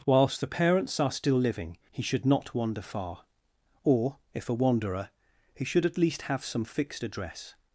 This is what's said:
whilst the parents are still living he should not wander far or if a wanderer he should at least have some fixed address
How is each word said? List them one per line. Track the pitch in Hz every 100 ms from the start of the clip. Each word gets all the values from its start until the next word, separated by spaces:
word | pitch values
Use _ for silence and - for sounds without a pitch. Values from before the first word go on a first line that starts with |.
whilst | - 131 139 -
the | 135
parents | - 170 185 - -
are | 139
still | - 147 131
living | 123 - 82 87 _
he | -
should | - 123
not | 123 139 -
wander | 123 113 104
far | - 107 90 87 _ _ _ _ _ _
or | 156 123 127 - _
if | 120 -
a |
wanderer | 117 131 120 104 92 95 _ _ _ _ -
he |
should | 131 - 165
at | 175
least | 170 -
have | - 135
some | - 120
fixed | 110 - 143 -
address | 117 104 85 - - - _